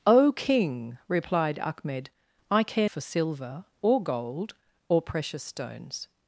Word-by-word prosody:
O 260 +7 +10
king," 145 - 0
replied 165 -3 +1
Ahmed," 135 -4 -5 0.4
I 215 +2 +6
care 215 -1 +1
for 155 -7 -5
silver, 155 +1 -3 0.2
or 250 +5 +5
gold, 125 - -4 0.3
or 165 -2 +5
precious 150 -3 -5
stones. - - -8
160 Hz, 125 wpm, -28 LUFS, 135-210 Hz, 0.4 s, O